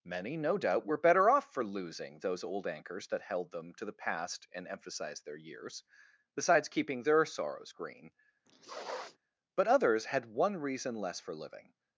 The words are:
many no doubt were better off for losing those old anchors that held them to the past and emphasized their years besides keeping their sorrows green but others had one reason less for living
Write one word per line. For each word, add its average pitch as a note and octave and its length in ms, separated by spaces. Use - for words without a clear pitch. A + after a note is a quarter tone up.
many F#2 320
no D#3+ 220
doubt A2 300
were D3+ 100
better F#3+ 320
off C#4 240
for C3 100
losing D#2+ 560
those F#2 240
old F2+ 220
anchors F2 440
that G2 120
held F2+ 300
them E2+ 240
to A2 100
the G2+ 80
past - 580
and F2+ 160
emphasized E2 580
their D2+ 100
years D#2 480
besides D3+ 320
keeping C#3+ 360
their D3+ 240
sorrows D2 480
green D#2+ 380
but G3 120
others F3 380
had C3 200
one D#3 320
reason C3 380
less F#2+ 240
for E2+ 160
living D2 380